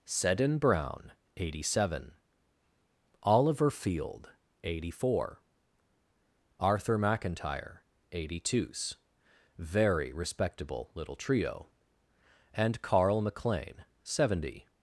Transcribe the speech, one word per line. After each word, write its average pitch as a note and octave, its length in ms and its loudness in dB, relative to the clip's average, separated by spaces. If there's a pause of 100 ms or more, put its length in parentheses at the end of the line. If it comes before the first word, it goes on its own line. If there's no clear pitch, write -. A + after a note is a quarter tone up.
'Seddon B2+ 540 2
Brown, G2 540 0 (260)
eighty D#2 240 -4
seven; D2+ 540 -2 (1040)
Oliver C#3+ 480 6
Field, - 600 -4 (320)
eighty E2 280 -4
four; A2+ 520 -2 (1160)
Arthur G2+ 380 2
McIntyre, G#2 840 -2 (340)
eighty E2+ 260 -6
two' - 320 0 (840)
very F2 560 2
respectable D2 800 -4
little D2+ 220 -8
trio. F#2+ 500 -2 (840)
And A2 280 0
'Carl G2+ 400 4
McLean, - 640 -4 (180)
seventy.' E2 680 -2 (140)